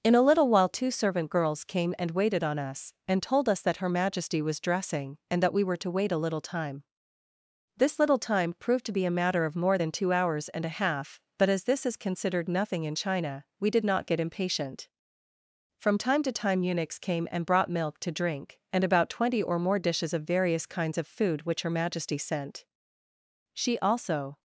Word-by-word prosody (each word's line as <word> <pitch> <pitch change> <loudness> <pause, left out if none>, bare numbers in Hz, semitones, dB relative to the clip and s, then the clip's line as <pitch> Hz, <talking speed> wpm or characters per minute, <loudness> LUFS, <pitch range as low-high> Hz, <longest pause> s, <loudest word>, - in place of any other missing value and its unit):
In 225 +2 +7
a 240 - +8
little 300 +1 +7
while 195 -6 +6
two 255 +6 -2
servant 190 -9 0
girls 155 -3 +1
came 175 -2 -1
and 175 -1 -1
waited 190 0 +1
on 150 -1 -1
us 135 -1 -7 0.2
and 190 0 +2
told 270 +4 +2
us 200 -4 +2
that 175 -2 0
Her 185 0 -2
Majesty 180 -2 0
was 155 0 -2
dressing 160 -6 -2
and 175 +1 +1
that 180 - +4
we 200 +1 +3
were 185 -2 -1
to 180 +1 -5
wait 195 +2 0
a 170 - +1
little 160 0 -2
time. 150 -5 -6 0.9
This 295 +4 +2
little 295 -2 +6
time 195 -7 0
proved 245 +7 0
to - - -4
be 195 -3 0
a 175 - +1
matter 175 -1 +2
of 155 +1 -5
more 185 +3 +3
than 170 -4 0
two 180 +2 0
hours 170 -4 +1
and 165 0 -6
a 165 - -5
half, 160 -9 -2 0.2
but 195 0 +4
as 195 -1 +1
this 265 +2 +1
is 245 -3 -1
considered 185 -4 -3
nothing 180 -2 -1
in 150 0 -4
China, 155 -6 -2
we 210 +1 +1
did 230 0 +3
not 195 -3 +1
get 165 -1 0
impatient. 165 -5 -3 0.9
From 205 -1 +2
time 265 +7 +2
to 265 -3 -2
time 195 -4 0
eunuchs 170 -4 -2
came 170 -3 -2
and 175 -1 -3
brought 185 -1 +4
milk 160 -3 -3
to 175 - -3
drink 155 -3 -4
and 190 0 +2
about 180 -3 +4
twenty 235 -2 0
or 175 -3 0
more 190 +4 +2
dishes 170 -2 -1
of 160 -3 -2
various 175 -1 +1
kinds 165 -2 -3
of 160 - -3
food 170 -8 -2
which 165 -1 -1
Her 170 - -2
Majesty 165 -3 -2
sent. 145 - -6 0.9
She 240 -2 0
also 165 - -1
180 Hz, 210 wpm, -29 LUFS, 165-200 Hz, 0.9 s, a